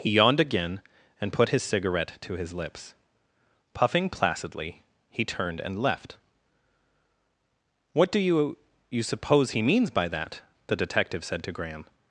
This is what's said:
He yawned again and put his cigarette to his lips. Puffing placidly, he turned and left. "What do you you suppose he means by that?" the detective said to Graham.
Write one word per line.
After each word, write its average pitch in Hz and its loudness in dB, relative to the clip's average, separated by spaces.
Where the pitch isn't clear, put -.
He 113 -2
yawned 107 6
again 101 0
and 101 -4
put - 4
his 127 2
cigarette 90 -2
to - -10
his 87 -8
lips. - -10
Puffing 175 2
placidly, 82 -4
he - -4
turned 87 -4
and 95 -6
left. 117 -4
"What 180 4
do 214 0
you 170 2
you 117 -2
suppose - 2
he 117 0
means 170 2
by 87 0
that?" 80 -6
the - 0
detective 92 0
said 85 -6
to - -10
Graham. 80 -10